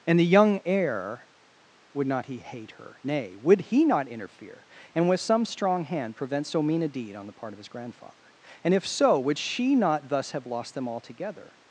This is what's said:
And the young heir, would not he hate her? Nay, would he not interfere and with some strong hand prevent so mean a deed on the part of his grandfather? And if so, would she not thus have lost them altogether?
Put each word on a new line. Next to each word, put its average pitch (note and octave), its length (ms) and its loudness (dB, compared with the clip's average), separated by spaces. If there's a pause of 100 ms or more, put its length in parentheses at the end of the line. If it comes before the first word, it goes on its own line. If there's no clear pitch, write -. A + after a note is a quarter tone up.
And E3+ 140 4
the E3+ 60 6
young G3 400 6
heir, B2+ 640 -4 (640)
would C#3+ 140 -2
not C3 200 -4
he C3 100 -10
hate A2 340 -16
her? - 320 -20
Nay, B2+ 320 -4
would E3 260 4
he C4 220 2
not F3 240 2
interfere G#2+ 580 -14 (300)
and E3+ 140 4
with F#3 100 2
some A3+ 260 2
strong F3+ 400 -2
hand C3 300 -6
prevent C#3+ 320 -4
so E3 140 -2
mean D#3 200 0
a D#3+ 60 -2
deed A#2+ 280 -8
on G2+ 120 -14
the G#2 60 -16
part G#2+ 200 -14
of G2 40 -18
his G2+ 100 -20
grandfather? - 680 -16 (300)
And E3+ 100 4
if F#3+ 140 2
so, A3+ 320 4
would C#3 180 0
she C4 380 0
not D#3 320 2
thus C3+ 240 -2
have C3+ 140 -8
lost A#2+ 280 -8
them C3 140 -6
altogether? A#2 720 -12 (120)